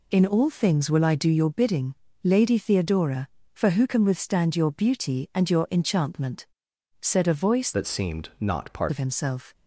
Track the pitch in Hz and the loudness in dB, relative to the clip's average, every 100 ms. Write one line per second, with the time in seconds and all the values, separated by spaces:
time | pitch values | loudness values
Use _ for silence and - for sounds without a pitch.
0 | _ 196 190 208 294 - 202 151 143 156 | _ 2 4 2 0 0 2 2 2 2
1 | 160 151 165 160 160 151 240 165 131 - | 2 2 2 2 0 0 -2 -2 -6 -10
2 | - _ 180 196 226 226 - 196 170 196 | -20 _ 2 2 4 0 2 0 2 0
3 | 156 131 139 - - - 214 175 254 240 | 0 -4 -8 -14 -20 -2 0 2 2 2
4 | 202 185 - 185 165 165 156 147 220 262 | 2 0 -2 0 0 0 -2 0 -2 -2
5 | - 131 147 190 175 170 165 175 165 190 | -4 -6 -4 -2 2 0 0 -2 0 -2
6 | 143 - 135 120 - _ _ _ _ _ | -2 -4 -6 -8 -16 _ _ _ _ _
7 | - 185 175 147 190 247 247 101 90 - | -2 0 0 0 0 0 -2 -4 -4 -4
8 | 92 80 - _ 104 80 - - - 139 | -4 -6 -10 _ -4 -4 -8 -6 -4 -2
9 | 131 - 143 127 - _ | -4 -4 -6 -6 -12 _